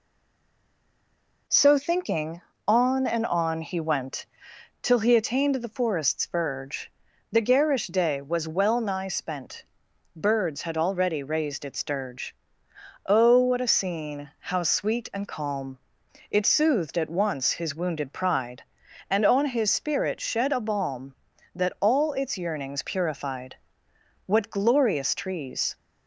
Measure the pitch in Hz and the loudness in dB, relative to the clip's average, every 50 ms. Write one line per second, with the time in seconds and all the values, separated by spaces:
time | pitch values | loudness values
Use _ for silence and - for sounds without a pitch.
0 | _ _ _ _ _ _ _ _ _ _ _ _ _ _ _ _ _ _ _ _ | _ _ _ _ _ _ _ _ _ _ _ _ _ _ _ _ _ _ _ _
1 | _ _ _ _ _ _ _ _ _ _ - - - 285 294 277 - - 349 359 | _ _ _ _ _ _ _ _ _ _ 0 4 6 6 6 6 2 0 -2 0
2 | 349 - 190 156 151 160 165 175 _ _ _ _ _ - 220 240 247 254 262 269 | 0 -2 -2 -2 -2 -4 -6 -10 _ _ _ _ _ 2 4 4 4 4 2 0
3 | 262 240 - 226 220 - - 170 165 160 160 160 160 - - 170 156 156 151 139 | 0 0 0 0 0 0 0 0 0 0 -2 -2 -4 -4 -4 -4 0 0 0 0
4 | 127 - - - - _ _ _ - - - - - _ _ _ - - 247 226 | -2 -6 -10 -12 -12 _ _ _ -20 -20 -20 -20 -20 _ _ _ 2 2 2 4
5 | 202 240 240 226 220 - 233 269 285 285 269 254 226 214 _ - 247 226 202 165 | 6 4 4 4 4 0 -2 0 0 0 0 -2 -4 -8 _ -2 0 0 0 0
6 | 147 - - - - - - 175 165 147 135 135 135 139 - - - - _ _ | 0 -2 -2 -2 -6 -4 -2 -2 -2 -2 -2 -6 -8 -8 -10 -10 -12 -14 _ _
7 | _ _ _ _ _ _ - 226 214 226 254 277 302 311 285 233 - - 160 185 | _ _ _ _ _ _ 0 0 4 4 4 4 4 2 2 0 -2 -2 -2 0
8 | 175 160 143 139 139 139 165 165 151 160 160 180 196 214 233 247 233 202 190 190 | 0 0 0 -2 -2 -2 -2 -2 -2 -2 0 2 2 2 2 0 0 -2 -4 -4
9 | 190 190 - - _ - 151 139 127 - - - - _ _ _ _ _ _ _ | -4 -6 -6 -6 _ -6 -8 -8 -10 -12 -16 -20 -20 _ _ _ _ _ _ _
10 | _ _ _ 160 156 208 220 220 196 165 143 - - 170 156 160 160 185 196 175 | _ _ _ -2 0 2 2 2 0 -2 -4 -4 -6 -4 -2 0 0 0 2 0
11 | 185 180 165 143 139 135 156 160 156 147 135 - - 139 - - - - 143 139 | 0 0 0 -4 -4 -2 -2 -2 -2 -2 -6 -6 -10 -8 -8 -8 -4 -4 -4 -4
12 | 131 127 123 127 - - - _ _ _ _ _ _ _ _ - - - - - | -4 -8 -8 -10 -12 -12 -12 _ _ _ _ _ _ _ _ -20 -20 -20 -20 -12
13 | _ - 202 220 233 233 240 254 254 247 247 247 254 - - - - 185 170 160 | _ 2 4 6 8 8 8 6 6 4 2 0 0 0 0 0 -2 -4 -4 -4
14 | 151 151 147 143 143 143 _ _ - - 185 180 170 - - - - 208 226 240 | -4 -6 -6 -8 -10 -12 _ _ -8 -2 -2 0 0 0 -2 0 0 0 -2 -2
15 | 226 - - 196 202 - - - 151 143 139 139 135 135 131 _ _ _ _ _ | -4 -6 -6 -6 -6 -6 -6 -6 -4 -4 -4 -4 -6 -8 -10 _ _ _ _ _
16 | _ _ _ - - _ - 208 208 - - - 302 320 285 202 160 - - 170 | _ _ _ -20 -12 _ -2 0 2 2 2 2 4 4 4 2 0 0 -2 -2
17 | 156 - 170 180 208 208 160 135 123 - - - 175 156 139 156 175 180 165 151 | -2 0 0 0 0 0 0 0 -2 -4 -2 -2 -4 -4 -4 -2 -2 -2 -2 -2
18 | 139 135 - - 185 185 165 135 123 123 127 - - _ _ _ _ - - - | -4 -6 -4 -2 0 2 2 0 -2 -4 -10 -14 -18 _ _ _ _ -20 -20 -20
19 | - _ 190 202 214 196 240 269 294 269 240 233 220 202 - - _ 302 302 247 | -6 _ 0 4 4 4 4 4 2 0 0 0 0 0 -2 -2 _ -2 0 0
20 | 175 147 - - - - - 226 247 285 285 254 214 220 208 202 185 147 135 123 | 0 0 -2 -4 -6 -4 -2 0 0 0 0 -2 -2 -2 -2 0 -2 -2 -4 -6
21 | 131 139 135 _ _ _ _ _ _ _ _ 170 180 180 - _ - 208 247 277 | -10 -12 -16 _ _ _ _ _ _ _ _ -2 -2 -2 0 _ 2 4 4 4
22 | 302 311 - 262 269 - - 190 175 170 160 147 139 135 139 143 - - - 190 | 2 0 0 -2 -2 -4 -4 -4 -4 -4 -2 -4 -4 -6 -6 -8 -8 -4 -2 0
23 | 180 160 147 - - 139 131 127 127 135 - _ _ _ _ _ _ _ _ _ | 0 0 -2 -4 -4 -4 -4 -6 -8 -12 -16 _ _ _ _ _ _ _ _ _
24 | _ _ _ _ _ - 196 226 208 - - 202 202 226 254 294 277 220 170 143 | _ _ _ _ _ 2 2 2 2 0 -4 0 2 4 4 4 4 4 2 0
25 | 131 - - - - 190 190 170 139 131 123 - - - - _ _ _ _ _ | -2 -4 -4 -4 -4 -6 -6 -4 -6 -6 -6 -4 -6 -6 -6 _ _ _ _ _
26 | _ | _